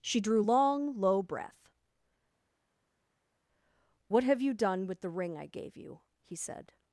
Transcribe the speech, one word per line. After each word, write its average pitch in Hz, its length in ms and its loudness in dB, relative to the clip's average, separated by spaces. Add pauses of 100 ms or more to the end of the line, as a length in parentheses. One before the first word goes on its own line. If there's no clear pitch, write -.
She - 180 -2
drew 214 220 2
long, 269 600 2
low 190 240 4
breath. - 480 -10 (2250)
"What 240 160 4
have 254 180 4
you 269 120 0
done 190 340 0
with 185 140 -8
the 180 80 -6
ring 170 280 -6
I 147 80 -12
gave - 320 -14
you?" - 240 -16 (200)
he - 140 -16
said. - 380 -14 (200)